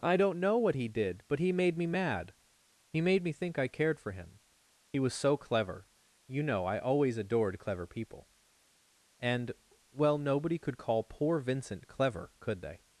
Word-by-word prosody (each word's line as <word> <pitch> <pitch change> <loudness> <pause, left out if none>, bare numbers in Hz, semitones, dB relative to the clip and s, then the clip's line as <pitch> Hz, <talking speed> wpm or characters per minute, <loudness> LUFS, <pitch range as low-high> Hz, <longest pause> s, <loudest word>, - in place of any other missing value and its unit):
"I 175 +2 +5
don't 195 -3 +4
know 200 +5 +4
what 220 -10 +4
he 125 -3 -1
did, 105 -2 -2
but 145 0 0
he 180 +2 +3
made 180 -2 +3
me 175 - 0
mad; 180 +1 -1 0.6
he 160 - +1
made 185 +2 +5
me 170 - 0
think 165 +1 -4
I 130 - +2
cared 155 +3 +1
for 105 - -7
him. 95 +1 -14 0.5
He 140 - 0
was 130 -2 +2
so 140 +1 +3
clever. 110 -9 -2 0.4
You 135 +3 -2
know 135 -12 0
I 100 +4 0
always 130 -2 +3
adored 110 -1 +1
clever 95 -4 -5
people; 110 +6 -11 0.9
and, 120 0 0 0.4
well 150 +2 +4
nobody 145 +4 +1
could 145 -5 -6
call 115 -3 +1
poor 160 +2 0
Vincent 130 -7 -4
clever, 135 -2 -1
could 105 -5 -4
they?" - - -12
135 Hz, 185 wpm, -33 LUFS, 110-165 Hz, 0.9 s, I